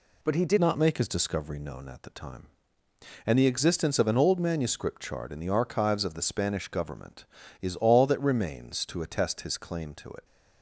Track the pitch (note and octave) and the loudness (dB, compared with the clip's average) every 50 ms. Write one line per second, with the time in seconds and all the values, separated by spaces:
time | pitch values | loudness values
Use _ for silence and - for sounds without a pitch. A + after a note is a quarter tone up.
0 | _ _ _ _ _ D#3 C#3+ D#3+ F3+ D3 G3 G3+ F#3 E3+ - C3+ D#3 D#3+ D#3 - | _ _ _ _ _ 0 0 0 2 2 4 4 4 4 4 4 2 2 2 0
1 | A#2+ - - F2 - - - D#2+ D2+ D2+ D2 C#2+ D2 C#2+ C#2 B1+ C#2 C2 B1+ B1+ | -2 -2 0 -4 -2 -2 -2 -4 -4 -4 -8 -8 -8 -8 -10 -10 -12 -12 -14 -14
2 | - - _ - - C#2 B1 A#1+ - - _ _ _ _ _ _ _ _ _ _ | -16 -18 _ -12 -12 -12 -12 -14 -18 -20 _ _ _ _ _ _ _ _ _ _
3 | - - - - - A2+ A2+ C3 C3+ C3 B2+ B2 C3+ E3 F3 - - D3 C3+ - | -20 -20 -20 -6 0 2 4 6 6 4 4 4 2 2 2 2 0 0 2 2
4 | A2+ A2 A2 B2 C#3+ F3+ F#3+ F3 F3 E3+ E3 D#3 B2+ A2+ - - - F2 - - | 2 4 4 4 4 4 4 2 0 -2 0 0 -2 -2 -2 -2 -4 -6 -6 -6
5 | - - D#2+ B1 A#1 B1+ D2 D2+ E2 F#2 G2 A2 A#2+ - - A#2+ G#2+ G#2+ G#2+ G#2 | -10 -8 -8 -8 -6 -8 -8 -6 -2 0 2 0 0 0 0 0 2 2 2 0
6 | G2+ F2+ D#2 D#2+ - - - - G2+ G2+ G2+ F#2+ - - - F#2 E2+ D#2 C2+ G1+ | -2 -4 -4 -4 -6 -4 -2 -2 -2 0 -2 -4 -6 -4 -4 -4 -4 -4 -8 -14
7 | G1+ G1+ _ - - _ _ - - - - _ - F#2 F2+ - A2+ A2+ A#2+ B2 | -14 -18 _ -20 -20 _ _ -20 -20 -20 -14 _ -6 -6 -4 2 6 6 8 8
8 | C3+ C3+ C#3+ - C#3 C#3 C3 A#2 G2 D#2 C#2+ B1 A#1+ A#1 - - - - - F2 | 6 4 2 0 2 0 2 2 0 -2 -4 -10 -14 -10 -8 -8 -8 -6 -6 -6
9 | D#2+ - - - F#2 - - - - D#2+ - - - - F2+ E2+ D#2+ D2+ D2+ - | -6 -4 0 -2 0 0 -2 -8 -6 -8 -8 -8 -8 -8 -6 -6 -6 -8 -10 -14
10 | - - - - _ _ _ _ _ _ _ _ | -14 -16 -16 -16 _ _ _ _ _ _ _ _